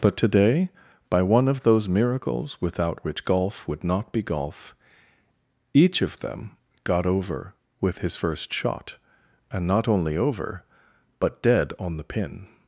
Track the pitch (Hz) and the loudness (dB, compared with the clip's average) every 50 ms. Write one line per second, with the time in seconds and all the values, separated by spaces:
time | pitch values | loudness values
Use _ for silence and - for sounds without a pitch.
0 | - 101 92 - - 104 95 98 101 110 131 170 185 180 _ - - - _ _ | 2 2 2 2 0 4 4 4 4 6 4 2 0 -2 _ -16 -20 -20 _ _
1 | _ _ 92 90 92 95 110 120 131 131 139 131 - 117 113 110 107 95 90 101 | _ _ 0 2 4 4 4 4 4 2 0 2 4 4 4 4 2 0 0 2
2 | 117 123 127 127 - - - 120 139 147 - _ - 85 - - 85 85 - - | 2 0 -2 -2 -4 -4 -4 -4 -6 -8 -6 _ -4 -4 -2 -2 -2 -2 -4 -4
3 | - 78 78 - - - 92 92 92 98 - - - - 76 - - 87 90 98 | -6 -8 -8 -6 -2 0 2 2 2 -2 -4 -8 -8 -8 -6 -4 -2 -2 -2 -2
4 | 110 _ - 113 107 - 82 73 69 76 - - - - - _ _ _ _ _ | -4 _ -6 -6 -4 -2 -4 -4 -4 -6 -8 -14 -20 -20 -20 _ _ _ _ _
5 | _ _ _ _ _ _ _ _ _ _ _ _ _ _ _ 135 170 185 185 - | _ _ _ _ _ _ _ _ _ _ _ _ _ _ _ 4 4 4 4 0
6 | - 82 - - - - - - - - - _ _ _ _ _ _ - 90 87 | -2 -2 -4 -8 -8 -8 -8 -8 -12 -14 -16 _ _ _ _ _ _ 0 0 2
7 | 87 90 92 98 92 98 78 67 90 95 _ _ _ _ _ _ - 95 87 - | 2 2 0 0 0 -4 -6 -8 -8 -14 _ _ _ _ _ _ -2 -2 -2 -2
8 | - 85 - - - 85 78 - - - - - - 123 - - - - - _ | -4 -6 -4 -2 -4 -4 -4 -4 -8 -8 -8 -6 -4 -4 -6 -6 -12 -18 -20 _
9 | _ _ _ _ _ _ _ _ _ _ - 92 87 87 95 107 113 120 107 95 | _ _ _ _ _ _ _ _ _ _ -4 -2 0 2 2 2 2 2 2 2
10 | 82 78 76 82 113 147 120 98 - - - 87 _ _ _ _ _ _ _ _ | 2 0 0 0 -2 -2 -2 -4 -8 -8 -10 -12 _ _ _ _ _ _ _ _
11 | _ _ _ _ 92 80 - _ - 117 123 98 - - - - 98 87 82 78 | _ _ _ _ -2 -2 -2 _ 2 4 4 4 2 0 -4 -8 -6 -6 -6 -8
12 | 73 _ - 113 110 73 - 90 92 - _ _ _ | -10 _ -6 -6 -6 -6 -8 -14 -18 -20 _ _ _